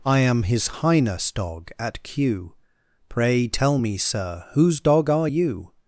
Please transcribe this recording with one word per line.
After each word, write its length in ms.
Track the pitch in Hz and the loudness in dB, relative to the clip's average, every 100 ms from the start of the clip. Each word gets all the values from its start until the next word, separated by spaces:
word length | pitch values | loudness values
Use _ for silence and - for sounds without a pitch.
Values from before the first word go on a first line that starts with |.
I 160 | 135 135 | 2 2
am 240 | 127 120 | 4 2
His 240 | 95 117 - | 2 0 -2
Highness' 640 | - 160 165 117 90 - | -2 2 4 2 -2 -6
dog 420 | - 90 82 82 - | -6 -6 -8 -16 -8
at 240 | 117 - | -8 -8
Kew; 520 | - - 139 101 92 - _ _ _ _ _ | -10 -2 -2 -2 -6 -18 _ _ _ _ _
Pray 400 | - 120 123 120 | -2 0 2 0
tell 280 | - 139 | 0 0
me, 220 | 143 113 98 | 2 -2 -4
sir, 500 | - 107 90 87 - | -4 -4 -6 -10 -4
whose 260 | 143 175 156 | 2 2 2
dog 300 | 151 156 151 | 2 2 2
are 180 | 151 | 0
you? 480 | 160 151 175 92 90 _ | 0 0 -2 -4 -12 _